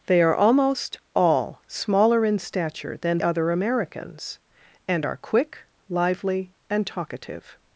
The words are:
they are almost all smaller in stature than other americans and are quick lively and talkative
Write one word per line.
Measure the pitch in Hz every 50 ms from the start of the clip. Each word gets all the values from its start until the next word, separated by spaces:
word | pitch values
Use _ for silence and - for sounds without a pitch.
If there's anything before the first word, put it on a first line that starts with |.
| _
they | - 185 175
are | 170 165 -
almost | - 202 220 254 285 269 269 269 - - - - - _ _ _
all | 185 180 170 156 131 113 - - _ _
smaller | _ - - - - 196 196 214 226 233 233 220
in | 214 214 190
stature | - - - 190 170 156 - - - - - 180
than | - 170 175 170
other | 175 175 165 165 160 165
americans | 170 180 190 226 254 247 185 - - - - - - 151 - - - _ _ _ _ _ _ - _ _ _
and | - 180 165 147
are | 135 131
quick | - - - - 226 - _ - - - _ _ _ _ _
lively | 175 175 175 180 180 - - 190 185 190 190 185 _ _ _ _
and | 208 214 202
talkative | - - 185 160 _ - - - - 78 85 _ - - _ _ _ _